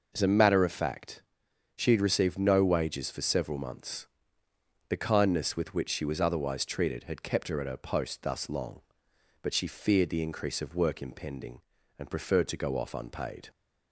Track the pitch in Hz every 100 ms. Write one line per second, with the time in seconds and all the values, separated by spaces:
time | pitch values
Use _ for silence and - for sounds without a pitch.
0 | _ - 95 104 107 98 90 - 76 -
1 | - - _ _ _ _ _ - - 110
2 | 98 - 92 90 98 98 95 85 80 69
3 | 65 - - 90 78 73 65 62 - -
4 | - _ _ _ _ _ _ _ _ 92
5 | - 107 101 85 73 - 82 90 - -
6 | 73 78 85 82 71 67 - - 82 62
7 | - 78 - 113 - 78 67 65 - 80
8 | 67 - 73 65 - 73 60 50 _ _
9 | _ _ _ _ 76 - 85 - - 98
10 | 85 82 80 - 73 - 71 85 82 71
11 | 67 - 78 67 58 60 _ _ _ -
12 | 73 78 - 92 80 73 73 65 58 64
13 | 58 - 60 50 - _ _ _ _